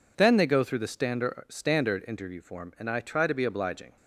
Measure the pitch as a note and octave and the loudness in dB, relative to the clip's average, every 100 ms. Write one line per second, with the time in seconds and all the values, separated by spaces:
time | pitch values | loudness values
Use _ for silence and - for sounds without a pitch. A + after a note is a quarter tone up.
0 | _ - G#3 A#3 D3+ C#3 B2+ B2+ G#2+ - | _ 4 6 6 6 2 2 -2 -4 -4
1 | B2 A#2+ A#2+ - - - - D#3 A#2+ F#2+ | -4 -2 -6 -8 -16 -6 0 2 2 -2
2 | - G2+ F#2+ F2+ - F2 F2 _ A2+ A#2 | -4 -10 -10 -12 -14 -14 -14 _ -6 -6
3 | - D#3 D#3+ C3 B2 G2+ F#2 E2 B1 _ | -4 -2 0 0 -2 -2 -4 -6 -14 _